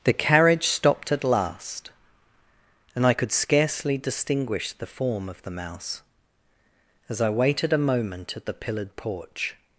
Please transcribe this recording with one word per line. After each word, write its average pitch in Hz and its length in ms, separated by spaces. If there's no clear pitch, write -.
The 117 100
carriage 165 540
stopped - 440
at 143 120
last, 98 680
and 123 100
I 123 80
could 113 200
scarcely 143 680
distinguish 131 720
the - 140
form 107 420
of 92 140
the 98 80
mouse, 87 520
as 107 100
I 110 100
waited 139 440
a 151 40
moment 117 580
at 104 100
the 104 80
pillared 107 420
porch. - 600